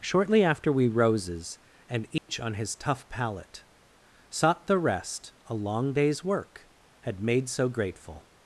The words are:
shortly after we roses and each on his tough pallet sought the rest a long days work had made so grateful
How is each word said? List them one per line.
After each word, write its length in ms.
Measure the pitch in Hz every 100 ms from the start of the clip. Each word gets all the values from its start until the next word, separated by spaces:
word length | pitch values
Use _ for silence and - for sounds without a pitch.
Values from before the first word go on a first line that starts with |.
shortly 420 | - 180 202 220
after 280 | 180 147 160
we 160 | 135 123
roses 720 | 113 113 110 90 85 87 - - - -
and 200 | 120 107
each 280 | 117 - -
on 160 | 117
his 200 | 107 107
tough 320 | - 147 131 -
pallet 580 | 117 117 95 - - - _ _ _ _ _ _
sought 340 | - 160 175
the 140 | - 190
rest 540 | 156 92 - - - _
a 80 | -
long 400 | 113 101 110 139
days 300 | 135 147 147
work 440 | 180 190 - - - _ _ _
had 180 | - 95
made 260 | 110 123 131
so 220 | - 127
grateful 560 | 120 98 - - 78 - _